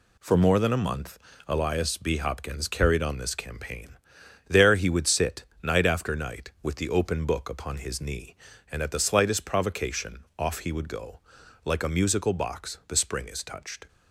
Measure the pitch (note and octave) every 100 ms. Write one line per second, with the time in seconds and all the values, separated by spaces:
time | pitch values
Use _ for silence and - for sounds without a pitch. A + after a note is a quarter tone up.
0 | _ _ - F2+ F#2 G2 A2+ B2 E2+ C2
1 | C#2+ - - - - D#2 D#2 D#2 D#2+ -
2 | E2 D#2 C#2+ C2 D2 C#2+ D2 - F2 E2
3 | D2+ C2+ B1 - A#1+ A1+ - A#1+ A1 -
4 | _ - - - _ F#2+ G2+ G2+ F#2 E2+
5 | D2+ - D#2 - - _ D#2+ F2 F2+ E2
6 | - D2+ C#2 A1+ - _ D2+ C2+ D#2+ F2
7 | F2 D#2+ D#2 D#2 - - D2 C#2+ C#2 B1+
8 | C#2+ B1 - _ - - _ D#2 D2+ E2+
9 | - G#2 G2+ G#2+ - G2 G2 - B1 A#1+
10 | A#1+ A#1+ - - D#2+ - E2+ D#2 D2+ G#1+
11 | A1 - _ - - - D2+ D#2+ D#2+ E2
12 | G2+ A2 G#2+ F2+ B1 - - - - F2
13 | - C#2+ A#1+ G#1 - - - - - _
14 | _